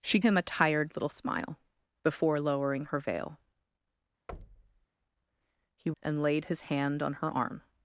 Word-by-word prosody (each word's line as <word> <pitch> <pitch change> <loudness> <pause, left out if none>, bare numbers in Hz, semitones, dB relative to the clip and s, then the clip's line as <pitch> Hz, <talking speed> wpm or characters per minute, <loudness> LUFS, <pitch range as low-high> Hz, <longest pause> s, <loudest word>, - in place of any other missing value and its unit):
She 220 - +4
him 210 -3 +5
a 180 - +5
tired 155 -2 +3
little 145 - -2
smile - - -5 0.5
before 155 -1 +2
lowering 140 -1 0
her 145 - -1
veil. 140 - -5 2.4
He 165 - -3
and 150 0 -2
laid 150 +2 +2
his 175 -3 -3
hand 145 0 -1
on 145 - -1
her 155 +2 -2
arm. - - -2
150 Hz, 140 wpm, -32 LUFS, 145-160 Hz, 2.4 s, him